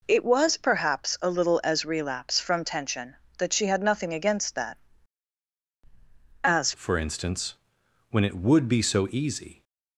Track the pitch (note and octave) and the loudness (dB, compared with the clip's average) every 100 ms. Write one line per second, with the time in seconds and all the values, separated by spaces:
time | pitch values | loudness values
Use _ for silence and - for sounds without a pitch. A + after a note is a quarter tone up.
0 | - A3+ A#3+ B3 D#4+ D4+ - F#3 D#3+ C3+ | 4 2 4 4 4 2 0 0 0 -2
1 | - - F3+ F3 F3 E3+ D3+ D#3 D3+ D#3+ | -4 -4 -2 2 2 2 2 -2 -2 -4
2 | C#3+ B2+ - - - E3+ D#3+ D#3+ C#3 C3 | -4 -6 -4 -4 -2 -2 -2 -6 -6 -8
3 | B2 - - - F3 - G3+ F#3+ G#3 G#3 | -10 -18 -20 -6 -2 0 0 2 2 0
4 | F3 D#3+ G3 G#3 - - A2+ - - - | -2 -2 0 0 -4 -6 -8 -10 -20 -20
5 | _ _ _ _ _ _ _ _ - - | _ _ _ _ _ _ _ _ -20 -20
6 | - - - - F3 E3+ C3+ - - F2 | -20 -20 -20 -4 0 2 0 -4 -2 0
7 | D#2+ - F2 F#2 - - _ _ _ _ | 0 -4 -4 -4 -6 -10 _ _ _ _
8 | _ A2 G2+ F2+ G2 D#3 A#2+ A#2+ G#2 G2+ | _ 0 0 0 4 4 6 2 2 2
9 | G2 B2+ D3 - - - _ _ _ | 0 -2 -4 -6 -12 -20 _ _ _